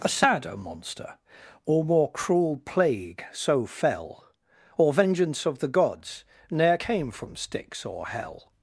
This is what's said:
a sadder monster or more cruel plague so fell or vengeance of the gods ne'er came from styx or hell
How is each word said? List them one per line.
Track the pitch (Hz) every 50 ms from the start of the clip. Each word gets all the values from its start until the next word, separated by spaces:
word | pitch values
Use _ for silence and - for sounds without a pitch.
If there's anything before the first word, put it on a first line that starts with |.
| -
a | -
sadder | - - 294 277 233 147 - 82 -
monster | 202 190 170 - - 180 - - - - - - _ _ _ - - - - - _ _
or | - 156 160 160
more | 156 170 160 151 135
cruel | - - - - 180 175 175 160 147
plague | 131 _ - - 185 185 156 120 101 90 87 87 - - -
so | - - - - 147 131 113
fell | 101 - - - 151 110 85 82 76 - - - _ _ _ _ _ _ _ _ _ _
or | - 165 147 135
vengeance | 175 196 190 185 170 180 160 143 - -
of | 170 139 127
the | -
gods | 135 127 185 170 123 90 - - - - - - _ _ - _ _
ne'er | 170 156 165 170 175
came | 170 - - 233 190 147 120
from | - - - 117 -
styx | - - - - - - _ - - -
or | 107 92 85 82
hell | - 110 113 - 80 80 - - _ _ _